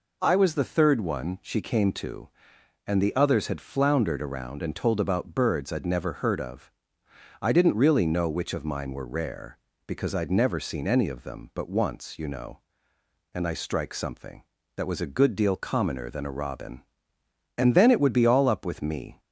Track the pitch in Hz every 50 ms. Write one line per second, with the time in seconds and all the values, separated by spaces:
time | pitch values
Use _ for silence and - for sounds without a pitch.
0 | _ _ _ _ 185 147 175 196 196 175 151 151 131 - - - 156 151 143 117
1 | 98 85 73 65 65 87 92 - _ - - 107 - - - 110 101 98 92 -
2 | - 64 57 53 57 - _ _ _ - - _ _ _ _ _ _ - 101 98
3 | 95 104 - 131 143 139 135 107 - - 92 78 - - - 135 139 143 147 139
4 | 104 85 76 65 73 69 67 65 64 62 69 71 82 80 76 - - 120 113 98
5 | 95 80 92 90 - - - 131 127 117 90 76 69 - 82 78 78 90 90 87
6 | 82 87 78 - - 117 104 78 69 62 65 69 - _ _ _ _ _ _ _
7 | _ _ _ - - - - - - 107 127 165 180 175 101 107 131 156 151 123
8 | 87 80 80 87 85 82 76 87 85 - - 80 69 76 71 71 71 69 67 69
9 | 65 60 64 82 82 69 52 50 52 57 - _ _ _ _ _ _ - 87 -
10 | - 85 90 90 82 73 92 104 123 127 92 78 - - - 76 69 90 117 131
11 | 107 73 65 62 - 65 55 55 58 55 _ - - - 95 107 110 73 58 53
12 | - - - - 78 73 67 62 60 53 - _ _ _ _ _ _ _ _ _
13 | _ _ _ _ _ _ _ 90 87 85 80 - - - - 82 76 - - -
14 | - 71 58 - - 50 50 - _ _ _ _ _ _ _ - 85 80 90 80
15 | 90 71 71 - 139 135 104 95 107 101 95 - - - - 123 107 85 67 64
16 | 60 60 62 73 71 71 67 69 71 71 69 67 53 55 60 64 _ _ _ _
17 | _ _ _ _ _ _ _ _ _ _ _ - 123 120 117 170 214 254 254 -
18 | 143 135 104 123 117 117 120 135 139 127 107 - - 90 82 - 76 76 78 69
19 | 58 53 62 _ _ _